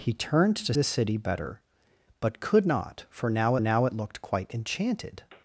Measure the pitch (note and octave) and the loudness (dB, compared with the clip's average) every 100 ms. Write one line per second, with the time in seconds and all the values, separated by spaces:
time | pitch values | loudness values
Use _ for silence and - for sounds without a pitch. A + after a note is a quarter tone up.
0 | - A2+ - D3+ G3+ G#3+ - C3 C#3 - | -4 -4 0 4 4 2 0 0 0 0
1 | G#2+ G#2+ G#2+ E2+ D2 - _ _ _ _ | 0 0 -2 -4 -6 -10 _ _ _ _
2 | _ _ A2+ - - G#3+ F#3+ B2+ F2+ - | _ _ -4 -2 2 2 4 0 -2 -12
3 | - - A#2+ A2+ A2+ B2+ A2 A2+ B2+ A2 | -20 -6 -2 2 2 2 4 4 2 -2
4 | G#2+ - - G2 G2 A#2 A2 - A3+ A3+ | -8 -10 -4 -4 -4 -8 -6 -4 -4 -4
5 | - - - - | -8 -14 -20 -20